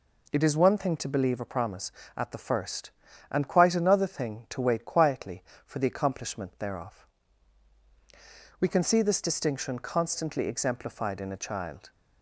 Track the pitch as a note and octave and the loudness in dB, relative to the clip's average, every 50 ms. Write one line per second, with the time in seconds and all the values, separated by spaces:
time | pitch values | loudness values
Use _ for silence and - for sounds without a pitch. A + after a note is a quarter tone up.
0 | _ _ _ _ _ - - D3 D3+ D#3 D3 D#3 F3 F#3+ G#3 G3+ - F#3 E3 - | _ _ _ _ _ -2 0 2 4 4 4 6 6 6 6 4 0 -2 -2 -2
1 | - C#3+ C#3 C#3 C3 B2+ B2 A#2 A#2+ _ - B2+ A#2 A2 F#2 F#2 - - _ - | -2 -2 0 2 2 2 0 0 -4 _ -2 -2 -2 -2 -4 -8 -10 -12 _ -16
2 | - - - - B2 - - A#2 - - C3 G#2+ G2 - - - - - _ _ | -20 -14 -6 -6 -6 -6 -6 -14 -2 0 0 0 0 -4 -10 -12 -12 -14 _ _
3 | _ - - - - _ - C#3+ C#3 - - F3+ F3 F3+ E3+ F3 E3+ F3+ G3 F#3+ | _ -20 -20 -20 -14 _ -4 -4 -2 4 6 6 6 6 6 2 4 4 4 4
4 | G3 F#3 - - C3 A2 G#2+ A2+ A2+ _ - - B2 B2+ A#2 A2 - - - F3 | 4 -4 -4 -6 -6 -6 -6 -10 -12 _ -6 0 2 2 0 0 -2 0 4 4
5 | D#3+ D3 C3+ - - G2 F2+ F#2+ _ - - - _ _ - C3 C3 B2 - - | 4 4 2 -2 -8 -12 -12 -12 _ -20 -20 -20 _ _ -4 -2 -2 -2 0 0
6 | - C#3 C3 - A#2+ - - - G2 F#2 _ _ G#2+ G2+ F#2+ F2 E2+ G#2 - - | -2 -2 -2 -2 -10 -10 -8 -8 -10 -10 _ _ -6 -6 -6 -6 -10 -12 -18 -20
7 | - _ _ _ _ _ _ _ _ _ _ _ _ _ _ _ _ _ - _ | -20 _ _ _ _ _ _ _ _ _ _ _ _ _ _ _ _ _ -20 _
8 | _ _ - - - - - - - - - _ F3+ F#3 - F#3 E3 - A3+ A3+ | _ _ -20 -20 -20 -20 -20 -20 -20 -20 -4 _ -4 2 2 0 2 4 2 2
9 | G#3+ G3+ F#3+ - - E3+ - - - D#3 C#3 B2+ - - B2+ A#2+ - - - E3+ | 4 2 0 0 -2 -4 -4 0 -2 -2 -2 -2 -6 -6 -6 -6 -8 -4 -2 -2
10 | E3+ E3 - - D#3+ D3+ - D3 A2 F2 A#2+ - - C3 A#2+ - - A2+ - - | -2 -2 -4 -6 -6 -4 -2 -2 -4 -2 -4 -2 -2 -2 -4 -4 -8 -12 -8 -6
11 | A#2 G#2 G2 F#2 G2 F#2+ F#2+ F#2 - - G#2+ G2 F2+ E2 C#2+ - - - _ _ | -6 -6 -4 -6 -6 -8 -8 -8 -8 -8 -6 -6 -6 -8 -10 -14 -20 -20 _ _
12 | _ _ _ _ | _ _ _ _